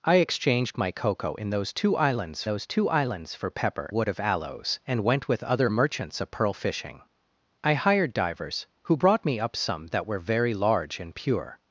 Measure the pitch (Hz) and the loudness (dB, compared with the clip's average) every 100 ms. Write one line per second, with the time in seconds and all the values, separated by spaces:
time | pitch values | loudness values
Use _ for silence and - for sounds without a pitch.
0 | - 180 165 - 143 123 123 - 92 - | 6 4 4 0 2 2 0 -2 -2 0
1 | 113 95 82 76 104 104 101 - 208 180 | -2 0 -4 -4 -2 -2 -2 0 2 4
2 | 147 123 82 - 113 104 - - 202 156 | 2 0 -4 -6 -4 -4 -2 0 2 2
3 | 127 95 82 - 95 - 110 - 71 107 | 0 -4 -10 -8 -6 -2 -2 -2 -4 0
4 | 110 95 104 90 73 67 - - - 120 | 0 0 0 0 -2 -8 -6 -6 -2 0
5 | 104 135 - 117 - 123 123 107 143 - | 2 0 0 -2 0 2 2 4 2 0
6 | 82 - 95 - 107 - 85 - 76 62 | -8 -8 -8 0 0 0 -4 -4 -10 -16
7 | - _ _ _ _ _ 151 147 196 202 | -20 _ _ _ _ _ 0 2 2 2
8 | 160 - 87 82 80 - - _ - 156 | 2 0 -2 -4 -8 -8 -12 _ 0 4
9 | 185 220 151 117 113 - - 85 82 101 | 6 4 0 -2 -2 -4 -4 -4 -2 -4
10 | 92 101 85 113 120 101 104 104 78 - | -2 -4 0 2 2 2 2 2 0 -8
11 | 85 - - 104 64 - _ | -10 -6 -2 -2 -2 -16 _